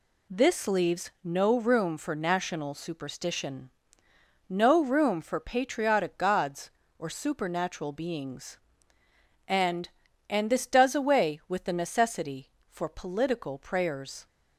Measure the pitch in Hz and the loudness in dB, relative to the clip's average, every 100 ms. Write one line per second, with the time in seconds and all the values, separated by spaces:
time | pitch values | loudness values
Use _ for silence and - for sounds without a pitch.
0 | _ _ _ 185 302 - - 190 175 175 | _ _ _ 4 4 4 0 2 2 0
1 | - _ 175 175 202 247 220 247 180 156 | -6 _ -4 2 4 4 4 2 2 -4
2 | - 151 160 185 - 165 143 - - 165 | -6 -4 0 0 -2 -6 -6 -8 -10 -10
3 | 143 - 175 - 147 131 131 _ _ _ | -10 -6 -6 -4 -8 -10 -16 _ _ _
4 | _ _ _ _ _ 190 233 339 269 285 | _ _ _ _ _ 2 6 6 4 2
5 | 285 170 - 160 - 240 262 - 220 214 | 2 0 -4 -6 -4 -6 -4 -2 2 2
6 | 175 - 185 202 143 143 - _ _ _ | 0 -2 2 2 0 -6 -20 _ _ _
7 | 160 - 294 277 190 175 175 - 147 147 | -12 -6 -4 -2 -4 -2 -4 -4 -8 -6
8 | 170 160 135 127 - - _ _ _ _ | -6 -6 -8 -10 -16 -20 _ _ _ _
9 | _ _ _ _ - 190 180 175 175 _ | _ _ _ _ -2 0 2 -2 -8 _
10 | _ _ - 208 214 254 - 262 262 294 | _ _ -4 -2 2 0 4 6 6 4
11 | 269 277 165 151 _ 180 - 175 170 - | 4 4 4 -2 _ -6 -4 -4 -2 0
12 | 226 - 156 135 - _ _ - 160 - | 0 0 -6 -8 -14 _ _ -8 -8 -6
13 | 185 190 269 240 147 135 - 185 175 139 | -8 -2 0 0 -6 -10 -4 0 0 -2
14 | 135 - - _ _ | -10 -14 -18 _ _